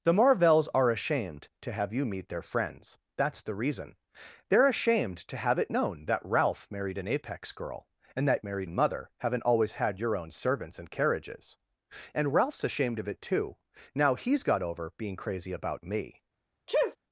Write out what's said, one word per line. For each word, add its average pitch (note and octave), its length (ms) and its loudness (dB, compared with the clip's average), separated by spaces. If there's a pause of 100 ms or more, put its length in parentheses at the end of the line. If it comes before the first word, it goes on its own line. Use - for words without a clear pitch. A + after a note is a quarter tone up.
The E3+ 100 4
Marvells F3 600 6
are B2+ 160 4
ashamed A2 600 -2 (120)
to A#2+ 100 -6
have G#2 220 -2
you C3 140 0
meet F#2+ 220 -4
their E2+ 120 -4
friends: E2+ 560 -6 (200)
that's D3 260 0
the A2 100 -6
reason. G2+ 440 -4 (520)
They're A3+ 160 8
ashamed G#3+ 600 2
to B2+ 100 -8
have B2 220 2
it - 100 0
known A#2 360 -2
that A2 200 0
Ralph A2+ 460 0
married G2 260 -4
an F#2 100 -4
Apex A2+ 440 -4
girl, - 360 -10 (280)
and C#3 120 0
that B2+ 160 2
married G2 260 -4
and E2 100 -8
mother G#2 460 0
haven't A#2 240 -2
always A2+ 300 4
had G#2 260 -2
your A2 160 0
own E2+ 160 -8
servants G#2 480 -4
and F2 100 -14
carriages; - 680 -4 (540)
and C#3+ 220 0
Ralph's A#3+ 300 0
ashamed B2 340 0
of G2+ 80 -6
it G2+ 140 -6
too, A#2+ 340 -2 (400)
now C#3 220 2
he's C4+ 260 -2
got G2 220 2
over E2 320 -6
being G2+ 180 -6
crazy F#2 380 -6
about D#2 320 -6
me. F2 400 -6 (880)